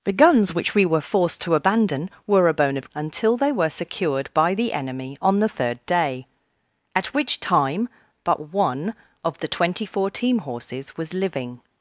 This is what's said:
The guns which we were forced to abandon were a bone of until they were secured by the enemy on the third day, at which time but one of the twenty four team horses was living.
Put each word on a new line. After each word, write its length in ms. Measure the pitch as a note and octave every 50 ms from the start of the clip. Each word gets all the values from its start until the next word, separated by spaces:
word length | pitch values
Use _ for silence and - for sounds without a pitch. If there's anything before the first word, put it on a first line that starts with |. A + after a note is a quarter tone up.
| _
The 200 | G3+ F#3+ G3 D4
guns 320 | F4 E4 A#3 G3+ F3 D#3+
which 180 | E3 - - -
we 100 | G#3 G3
were 240 | E3+ D#3+ D#3 -
forced 340 | - - G3 F3 E3 - -
to 120 | - F3 E3
abandon 560 | D3+ - - - A#3 A3 G3 D3 C3+ D#3+ F#3+ - _ _
were 220 | - G3+ F#3+ F3+
a 80 | E3 D3+
bone 200 | D#3 D3 C#3 C#3
of 140 | C#3 - - _
until 400 | D3+ D3+ D#3 - - - A3 A#3+
they 160 | A#3+ C#4 C#4+
were 200 | C#4+ G#3+ E3 D#3
secured 600 | - - E3+ _ - - G3 D#3 C#3 C3+ C3 - _
by 180 | D#3+ D#3 F3
the 220 | F#3+ G3 A#3+ A#3+ -
enemy 420 | D3 C3+ C3 B2+ C3 C3 C3 C#3 -
on 160 | - F#3+ G3 G3+
the 100 | G#3+ A3
third 360 | - - C3 A#2+ A#2+ A#2+ _
day, 400 | - F3 F3 E3 C#3 C3 B2+ C3 _ _ _ _ _ _ _ _ _ _ _ _ _ _
at 200 | F#3+ - - -
which 260 | C#4+ D4 - - -
time 480 | - - F#3 D#3 C#3 C3+ D3 F#3 A#3 A#3+ _ _ _ _ _ _ _
but 280 | E3+ E3+ - D#3 D3
one 400 | E3+ G3+ F#3+ C#3+ B2 C3+ D#3 G#3 A3+ _ _ _ _ _ -
of 140 | E3 D3 -
the 100 | - D#3
twenty 380 | - - F3 F3 F3+ - A3
four 240 | - - G3 F#3+ G3
team 280 | - - A#3+ B3+ B3+ A3
horses 600 | D3 C#3 A#2+ A#2+ - - - C3 C#3 - - -
was 160 | E3 D3+ E3+
living. 460 | F#3 G3 F#3 - C3+ B2+ B2 B2 A#2+ _ _ _ _